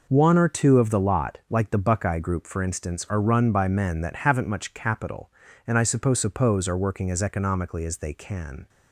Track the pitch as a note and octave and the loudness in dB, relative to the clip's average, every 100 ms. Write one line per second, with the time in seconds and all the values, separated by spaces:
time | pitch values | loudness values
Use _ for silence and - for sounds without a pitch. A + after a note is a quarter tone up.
0 | _ C3+ D#3 F3 E3+ - C#3+ C3 A2 G#2+ | _ 4 6 6 2 2 6 6 4 2
1 | G2 F2+ C2 - _ A2+ G#2+ G#2+ F#2+ A2+ | 2 0 -2 -10 _ -2 0 0 0 0
2 | F#2+ E2 E2 E2+ - G2 F#2 F2+ F2+ F2 | 0 -2 -2 -6 -4 -4 -4 -4 -6 -8
3 | - G#2 G#2 A#2 A#2+ G2+ F#2+ G2 G2 D#2+ | -4 -2 2 2 2 2 0 0 -2 -2
4 | E2 - D3 B2+ F#2 G2+ - - A#2 A2 | -6 -2 0 0 -2 -6 -8 -6 -4 -4
5 | E2+ - - _ - - - A#2 A#2 A#2 | -6 -12 -16 _ -20 -16 -2 0 0 0
6 | C#3 B2+ G#2 - B2 G2+ F2+ F2+ G2 - | 0 0 -2 0 2 2 0 -2 -2 -2
7 | F#2 F2 G2+ - G2 F#2+ F2+ E2+ E2 E2 | -4 -2 -2 -2 -2 -2 -4 -6 -8 -6
8 | D2+ - - F#2+ D2+ C#2 - _ _ | -8 -10 -10 -10 -10 -14 -18 _ _